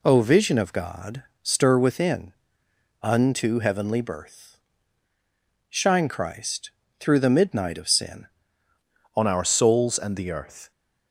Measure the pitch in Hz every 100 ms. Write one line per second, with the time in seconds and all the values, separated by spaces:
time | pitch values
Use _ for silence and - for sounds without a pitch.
0 | 156 131 110 175 214 131 95 98 87 87
1 | 92 131 _ _ - - 135 127 127 -
2 | 175 107 87 _ _ _ _ _ _ _
3 | 107 117 127 123 117 117 104 98 104 117
4 | 120 76 - - - _ _ _ _ _
5 | _ _ _ _ _ _ _ - 196 185
6 | 147 - 82 85 - - - _ _ _
7 | - 143 127 127 196 107 90 85 87 -
8 | 90 - 101 _ _ _ _ _ _ _
9 | _ - 110 90 90 - 120 120 120 -
10 | 104 98 90 78 - - - _ _ _
11 | _